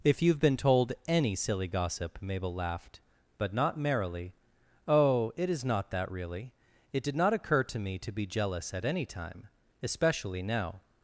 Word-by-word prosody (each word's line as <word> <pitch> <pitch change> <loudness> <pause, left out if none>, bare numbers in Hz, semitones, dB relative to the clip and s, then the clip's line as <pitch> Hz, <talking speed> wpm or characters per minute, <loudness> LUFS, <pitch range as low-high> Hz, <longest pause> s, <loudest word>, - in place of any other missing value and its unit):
If 145 +1 +5
you've 170 -2 +5
been 145 -3 +5
told 130 -2 +5
any 155 - +3
silly 95 0 -1
gossip' 85 -1 -3
Mabel 95 -2 -4
laughed, 85 -1 -6 0.4
but 100 -1 -3
not 145 +6 +1
merrily. 95 -11 -2 0.5
'Oh, 135 -7 +5
it 180 +1 -1
is 160 -7 -1
not 115 -6 -1
that 95 0 -2
really 90 +6 -8 0.4
it 135 -3 -2
did 145 0 -2
not 190 +6 +4
occur 150 -10 +3
to 120 - -7
me 95 -3 -5
to 115 - -8
be 105 0 -4
jealous 95 -2 -3
at 90 - -5
any - - 0
time - - -11 0.3
especially 100 - 0
now. 95 -3 -3
110 Hz, 175 wpm, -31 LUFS, 95-140 Hz, 0.5 s, If